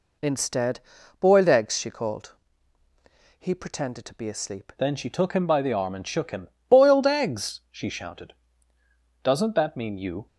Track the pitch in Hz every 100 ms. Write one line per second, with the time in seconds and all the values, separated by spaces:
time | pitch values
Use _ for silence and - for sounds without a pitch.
0 | _ _ 147 135 - 131 123 123 _ -
1 | - _ 190 196 180 127 107 - 113 -
2 | 110 107 - _ _ _ _ _ _ _
3 | _ _ _ _ - 180 - - 135 120
4 | - - 110 104 - 101 - - 135 143
5 | 123 - 190 190 175 151 135 104 95 95
6 | 92 170 - 98 92 _ _ 254 277 277
7 | 277 294 233 107 - - _ - 104 -
8 | 87 87 - _ _ _ _ _ _ _
9 | _ _ 131 139 220 214 151 - 113 98
10 | 95 85 120